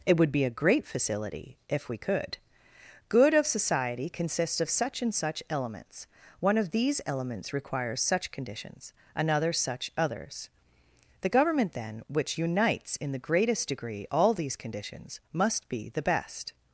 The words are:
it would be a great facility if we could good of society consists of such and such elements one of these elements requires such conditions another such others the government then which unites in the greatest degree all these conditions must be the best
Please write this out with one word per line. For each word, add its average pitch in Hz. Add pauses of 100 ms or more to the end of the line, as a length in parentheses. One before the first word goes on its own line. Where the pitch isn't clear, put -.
it 180
would 160
be 143
a 131
great 175
facility - (120)
if -
we 113
could - (680)
good 269
of 302
society 131
consists 170
of 160
such -
and 233
such -
elements 117 (340)
one 202
of 208
these 254
elements 127
requires 127
such -
conditions - (200)
another 156
such -
others - (720)
the 196
government 269
then 110
which 143
unites 170
in 139
the 135
greatest 202
degree 113
all 180
these 156
conditions - (140)
must 196
be 110
the 147
best - (200)